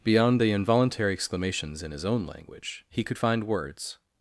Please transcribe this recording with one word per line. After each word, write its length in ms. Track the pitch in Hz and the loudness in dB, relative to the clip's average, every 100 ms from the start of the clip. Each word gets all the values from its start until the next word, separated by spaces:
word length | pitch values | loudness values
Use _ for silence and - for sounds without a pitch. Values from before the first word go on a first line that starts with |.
Beyond 380 | 110 110 117 123 | 4 6 6 4
the 120 | 113 | 4
involuntary 600 | 101 98 117 127 - 101 | 2 2 4 2 0 -2
exclamations 720 | 95 - 90 92 - 76 78 | -2 -4 -2 -2 -4 -8 -10
in 80 | 80 | -10
his 140 | 73 | -6
own 200 | 90 120 | -2 -2
language, 600 | 90 - - - - - _ | -4 -10 -18 -14 -14 -14 _
he 140 | - | -6
could 140 | 110 | -4
find 300 | 120 117 113 | -2 0 0
words. 520 | 107 101 71 - - - _ _ | 0 -2 -4 -12 -14 -16 _ _